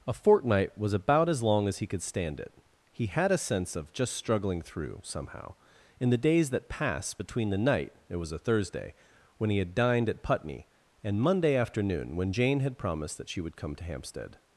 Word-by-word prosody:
A - - -1
fortnight 120 - +5
was 105 0 -2
about 145 - +4
as 145 -8 0
long 105 -2 +4
as 100 - -2
he 110 - -4
could 100 -3 -6
stand 85 -5 -4
it. - - -13 0.3
He 120 - -3
had 160 - +1
a 190 - +5
sense 90 - -2
of 80 -4 -8
just 125 -3 -1
struggling 100 -6 -1
through, - - -9
somehow, - - -10 0.4
in 125 - +2
the 125 - +5
days 155 +4 +4
that 120 - -3
passed - - -3
between 110 -3 -3
the 95 - 0
night 100 - +2
(it - - -9
was 85 -2 -5
a 80 - -7
Thursday) 110 -6 -1 0.5
when 110 - +1
he 100 - +2
had 90 -2 -2
dined 120 -1 +4
at - - -3
Putney 70 -5 -3 0.3
and 100 -1 -1
Monday 165 +1 +4
afternoon 100 - -1
when 90 +2 -1
Jane 125 +8 +3
had 135 -2 -2
promised 75 -2 -4
that - - -12
she - - -4
would - - -9
come 75 - -8
to 80 - -14
Hampstead. 75 -7 -10
105 Hz, 210 wpm, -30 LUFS, 90-125 Hz, 0.5 s, fortnight